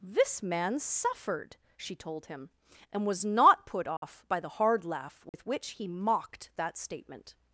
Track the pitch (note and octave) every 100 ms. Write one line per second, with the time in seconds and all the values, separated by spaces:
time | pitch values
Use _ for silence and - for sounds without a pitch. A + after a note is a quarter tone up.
0 | F#3 A3+ C#5 - F#3+ E3+ F3+ C4+ - -
1 | A#4 B4+ - E3+ - - _ - - F#3
2 | D#3+ D#3 - D3 C3+ _ _ - - G#3
3 | G#3 F#3 G#3 G#3+ D#4 - - F#3+ E3 D#3+
4 | - - _ F3+ D3+ - G#3+ A3+ E3+ D3+
5 | C#3 - - - - C4+ - - G3 F3
6 | G#3 G#3 - - - - E3 - - D#3+
7 | - B2+ - - _